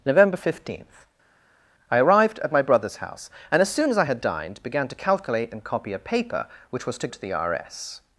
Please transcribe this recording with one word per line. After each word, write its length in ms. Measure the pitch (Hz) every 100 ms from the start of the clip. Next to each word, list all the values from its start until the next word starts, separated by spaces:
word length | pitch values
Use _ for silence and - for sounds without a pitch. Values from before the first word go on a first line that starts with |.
November 340 | - 151 196 180
fifteenth., 680 | 170 160 - 95 - - _ _ _ _ _ _ _ _ _
I 80 | 120
arrived 400 | 143 208 220 -
at 120 | 151
my 120 | 147
brother's 320 | 135 120 101
house, 340 | - - - - - -
and 100 | 156
as 80 | 196
soon 220 | - 302
as 60 | 208
I 80 |
had 180 | 147 117
dined 420 | 113 80 78 101
began 240 | 123 143 135
to 80 |
calculate 560 | - - 190 - 113 117
and 120 | 110
copy 280 | - 110 107
a 80 | 95
paper 480 | - 240 240 - - - -
which 160 | 127
was 120 | - -
to 80 | 139
to 120 | -
the 120 | 101
R 200 | 87 85
S. 460 | 73 - - - - _